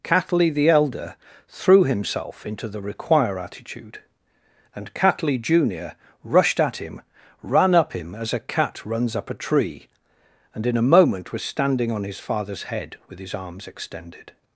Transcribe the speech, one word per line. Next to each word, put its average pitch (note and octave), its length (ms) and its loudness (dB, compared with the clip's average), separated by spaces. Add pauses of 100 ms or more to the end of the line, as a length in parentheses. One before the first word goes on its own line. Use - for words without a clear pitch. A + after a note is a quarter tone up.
Cattley F3 460 2
the D3 200 2
elder D3+ 460 2 (320)
threw F#3+ 360 6
himself G2+ 640 -2
into G#2+ 220 -6
the G#2 140 -8
require G#2 580 2
attitude; - 600 -12 (760)
and - 180 -10
Cattley D#3+ 440 2
junior, A2+ 580 0 (280)
rushed D#3+ 360 2
at D3 180 0
him, F#2 240 -10 (420)
ran E3 320 2
up E3 180 4
him F2 220 -8
as A#2 180 -4
a A#2+ 60 -2
cat - 460 -4
runs A2+ 300 -2
up G#2 140 -4
a B2+ 40 -6
tree, G#2+ 540 -2 (680)
and A2 120 -6
in A#2+ 120 0
a A2+ 40 2
moment B2+ 500 4
was A2+ 120 -6
standing C3 480 -2
on G#2+ 120 -4
his G2 160 -8
father's G#2 440 -6
head F2 340 -8 (100)
with F2+ 120 -14
his F#2 140 -8
arms F#2 340 -10
extended. - 640 -14 (240)